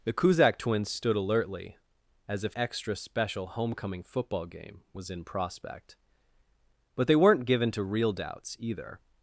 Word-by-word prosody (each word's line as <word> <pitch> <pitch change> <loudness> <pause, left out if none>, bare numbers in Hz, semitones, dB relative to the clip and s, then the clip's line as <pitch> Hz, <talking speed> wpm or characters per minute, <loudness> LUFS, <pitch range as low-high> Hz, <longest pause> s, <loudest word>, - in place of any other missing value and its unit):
The 115 - -2
Kuzak 175 +2 +6
twins 105 -3 -1
stood 115 -2 0
alertly, 105 0 -2 0.5
as 105 0 -5
if 110 - -4
extra 120 -3 -3
special 100 -2 -4
homecoming 105 -4 -5
football 100 -4 -5
game 85 -1 -16
was 95 0 -11
in 85 -3 -10
prospect. 90 -3 -8 1.0
But 130 - +1
they 155 - +7
weren't 185 -5 +7
given 120 -2 +3
to 105 - -3
real 110 +2 0
doubts, - - -8
either. 115 -1 -8
110 Hz, 150 wpm, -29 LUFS, 95-120 Hz, 1.0 s, they